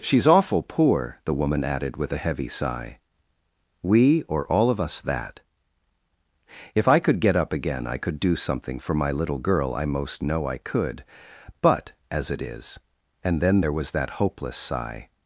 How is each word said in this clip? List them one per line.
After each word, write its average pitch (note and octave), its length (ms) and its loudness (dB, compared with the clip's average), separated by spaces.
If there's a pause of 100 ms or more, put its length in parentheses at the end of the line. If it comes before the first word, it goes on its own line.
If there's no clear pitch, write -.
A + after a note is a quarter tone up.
"She's A#2 220 4
awful D#3 380 4
poor," E2 600 0
the D#2 80 0
woman C#2+ 300 0
added C2+ 320 -4
with D2 160 -4
a D2 120 -4
heavy C#2+ 260 -4
sigh. A#1+ 480 -6 (840)
"We B2 400 4
or D2+ 280 -4
all A2 200 4
of G2+ 80 -2
us F2 200 -4
that; A#1 420 -6 (1300)
if G#2+ 140 2
I C#3+ 120 6
could A#2+ 200 2
get F#2 160 4
up E2+ 180 0
again, C2+ 320 -4
I A#1+ 140 -6
could D#2 200 -4
do F2 160 4
something C2 440 -4
for D#2+ 160 -2
my C#2+ 160 0
little D2 260 -2
girl C#2 380 0
I C#2+ 100 -2
most C#2+ 380 -4
know D2+ 240 -2
I C2 100 -6
could, C#2 480 -4 (560)
but, D3+ 300 2 (180)
as D2 220 -4
it C#2+ 100 -4
is" A#1 380 -10 (440)
And E2+ 180 0
then F#2+ 200 4
there D#2+ 140 2
was D2+ 180 -4
that D2 320 -4
hopeless C#2+ 360 -2
sigh. A1+ 520 -6 (160)